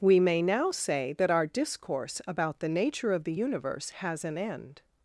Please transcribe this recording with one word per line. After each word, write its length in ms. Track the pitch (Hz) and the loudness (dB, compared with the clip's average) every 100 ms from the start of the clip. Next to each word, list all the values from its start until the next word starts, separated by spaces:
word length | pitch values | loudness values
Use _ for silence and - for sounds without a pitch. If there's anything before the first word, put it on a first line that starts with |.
We 180 | 190 190 | 8 8
may 220 | 180 170 | 6 4
now 300 | 175 220 359 | 2 2 0
say 420 | - - 143 131 151 | -2 -2 -2 -2 0
that 100 | 180 | 2
our 160 | 165 | 2
discourse 760 | 156 247 311 - - 139 120 - | 2 -2 -4 -6 -4 -4 -4 -8
about 340 | - 175 160 - | -6 -2 -2 -2
the 100 | 160 | -2
nature 420 | 165 262 - 226 | 0 0 -2 -2
of 100 | 185 | 0
the 120 | 165 | -2
universe 580 | 165 254 190 139 - - | -2 -2 -2 -4 -6 -10
has 380 | - 180 160 165 | -8 -6 -4 -6
an 100 | 156 | -6
end. 460 | 214 135 113 143 _ _ | -6 -8 -12 -20 _ _